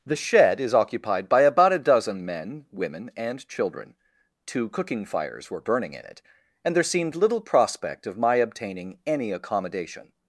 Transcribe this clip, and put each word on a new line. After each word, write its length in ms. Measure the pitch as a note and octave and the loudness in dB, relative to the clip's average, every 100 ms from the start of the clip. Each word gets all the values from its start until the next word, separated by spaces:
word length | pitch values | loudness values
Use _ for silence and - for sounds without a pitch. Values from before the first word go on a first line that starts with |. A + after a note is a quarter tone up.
The 100 | - | -4
shed 440 | D3+ - A3+ G2+ F#2 | -6 2 6 6 4
is 140 | B2+ | 2
occupied 560 | A#2 G#2+ A2+ G#2+ F#2+ F#2+ | 2 2 -4 -2 -4 4
by 120 | B2+ | 6
about 320 | C#3+ F3 F#3 | 6 6 4
a 60 | F#3 | 4
dozen 460 | C#3+ B2 A2 G2 | 4 4 2 -6
men, 400 | F2+ E2+ F2+ D3+ C#3 | -6 -8 -8 -12 -14
women, 400 | G2 E2+ D2+ A#2+ | -6 -6 -6 -12
and 320 | - A#2 C#3 - | -8 -8 -8 -12
children; 480 | - G2 - - _ _ _ _ _ - | -4 -4 -4 -16 _ _ _ _ _ -8
two 220 | B2+ A2+ | -6 -4
cooking 360 | - F3+ A#2 | -4 -4 -6
fires 460 | G2+ E2+ D2+ A#1 - | -4 -6 -6 -10 -12
were 100 | F2 | -8
burning 320 | - B2 F2+ | -2 -2 -2
in 120 | C2+ | -12
it, 180 | - - _ _ _ _ | -18 -20 _ _ _ _
and 100 | F3 | 0
there 80 | F3 | 0
seemed 320 | E3 F3+ E3 | 0 -2 -2
little 280 | D#3+ G#3+ A#3 | 0 0 0
prospect 640 | - C#3 A2 - E2+ C#2 A2 | 2 2 2 -2 -10 -8 -10
of 100 | F#2+ | -2
my 200 | A#2 B2 | 2 2
obtaining 600 | A2+ - G#2+ F#2 F2+ F2+ - | 0 -4 -10 -10 -14 -10 -6
any 240 | D3+ A2+ | -4 -4
accommodation. 840 | F2+ - G2+ F#2 F#2+ D#2+ - - _ | -6 -4 -4 -4 -8 -8 -14 -20 _